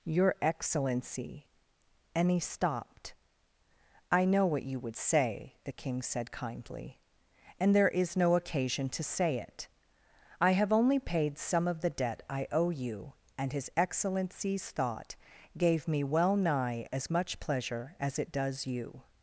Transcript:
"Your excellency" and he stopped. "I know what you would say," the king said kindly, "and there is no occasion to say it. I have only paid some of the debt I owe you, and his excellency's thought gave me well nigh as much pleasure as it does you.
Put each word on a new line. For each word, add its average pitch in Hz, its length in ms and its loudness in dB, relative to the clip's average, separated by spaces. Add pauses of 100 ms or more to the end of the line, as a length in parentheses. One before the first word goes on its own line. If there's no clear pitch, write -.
"Your 175 360 4
excellency" 135 1040 -2 (680)
and 175 160 4
he 180 80 4
stopped. - 720 -4 (1000)
"I 185 140 4
know 190 220 4
what 151 160 0
you 131 160 -4
would 117 180 -8
say," 123 680 0
the 143 80 -8
king 127 300 -6
said 123 300 -6
kindly, 120 680 -10 (640)
"and 196 160 4
there 202 140 6
is 180 280 0
no 175 180 6
occasion 135 540 -2
to - 140 -6
say 160 340 -2
it. - 300 -10 (720)
I 185 120 6
have 196 180 2
only 247 300 4
paid 151 360 0
some 175 300 0
of 170 140 -2
the 175 100 2
debt 120 380 -4
I 139 240 -2
owe 170 180 2
you, 123 440 -4 (220)
and 135 140 -2
his 143 240 -4
excellency's 190 960 -2
thought - 460 -4 (400)
gave 165 320 2
me 147 160 2
well 165 320 2
nigh 131 560 0
as 135 180 -4
much 175 300 -2
pleasure 127 580 -4
as 139 200 -2
it - 120 -2
does 135 360 -2
you. 123 360 -6 (200)